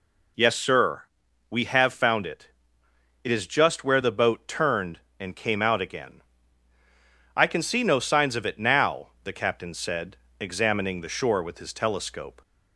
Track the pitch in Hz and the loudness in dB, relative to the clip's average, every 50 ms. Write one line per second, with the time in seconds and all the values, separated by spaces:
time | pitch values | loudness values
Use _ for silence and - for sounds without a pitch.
0 | _ _ _ _ _ _ _ - 117 117 - - - - 131 127 107 85 71 - | _ _ _ _ _ _ _ 4 4 4 4 2 0 2 4 4 4 2 -2 -6
1 | - _ _ _ _ _ _ _ _ _ 113 120 120 - - 131 127 127 - - | -14 _ _ _ _ _ _ _ _ _ -4 -4 -2 2 4 4 4 4 2 2
2 | 131 120 113 107 87 82 - _ - _ _ _ _ _ _ _ _ _ _ _ | 2 2 2 2 -2 -6 -10 _ -18 _ _ _ _ _ _ _ _ _ _ _
3 | _ _ _ _ _ 123 120 110 92 - - 147 156 165 156 - - 135 135 135 | _ _ _ _ _ -2 -2 -2 -4 -4 2 2 2 2 2 -2 0 2 2 2
4 | 127 123 104 104 117 117 110 - _ - - - 160 143 123 104 92 87 82 - | 2 0 2 4 2 2 2 0 _ -12 -2 0 0 2 2 0 -2 -4 -8 -12
5 | _ _ _ _ 98 92 90 - - 117 107 101 107 113 113 98 92 87 - 80 | _ _ _ _ -12 -10 -10 -6 -4 -4 -2 0 2 0 0 0 -2 -6 -8 -14
6 | 67 67 62 - _ _ _ _ _ _ _ _ _ _ _ _ _ _ _ _ | -14 -16 -20 -20 _ _ _ _ _ _ _ _ _ _ _ _ _ _ _ _
7 | _ _ _ _ _ _ _ - 151 170 - 175 156 - - 240 247 196 147 127 | _ _ _ _ _ _ _ 2 2 2 2 -4 -2 -2 -2 0 2 4 2 2
8 | - - 156 147 147 139 117 120 101 101 - - 107 120 135 143 127 90 71 64 | 2 2 2 2 2 2 -2 -2 -4 -4 -6 -2 0 2 4 4 2 0 -2 -6
9 | 73 _ _ _ _ 98 92 - 107 95 87 - 92 87 80 - - - 87 85 | -14 _ _ _ _ -12 -8 -4 -4 -4 -4 -4 -12 -12 -10 -8 -6 -4 -4 -4
10 | 82 90 - _ _ _ _ _ 110 90 87 92 113 110 104 101 98 95 92 87 | -6 -8 -14 _ _ _ _ _ -10 -10 -2 0 2 2 2 0 -2 -4 -6 -6
11 | 82 82 - - 135 120 107 95 82 85 85 - 85 78 - - 113 113 101 87 | -8 -8 -6 -2 0 0 0 0 -2 -6 -10 -12 -14 -14 -6 -4 -2 -2 -2 -4
12 | - - - 82 71 69 - - _ _ _ _ _ _ _ | -8 -10 -10 -12 -14 -14 -16 -20 _ _ _ _ _ _ _